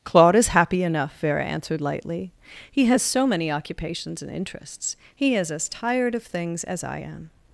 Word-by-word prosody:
"Claude 170 +1 +8
is 235 +1 +7
happy 180 +1 +4
enough," 155 -5 -2
Vera 150 -3 0
answered 160 0 -4
lightly. 170 +5 -5 0.4
"He 275 -2 +4
has 250 0 +5
so 260 +1 +3
many 165 -10 0
occupations 165 +2 -6
and - - -11
interests. 185 - -7 0.2
He 275 -3 +2
is 180 -6 -1
as 150 0 -3
tired 240 +1 -1
of 230 - -5
things 170 -6 -5
as 180 -2 -6
I - - -7
am. 160 +1 -13
170 Hz, 185 wpm, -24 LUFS, 160-230 Hz, 0.4 s, Claude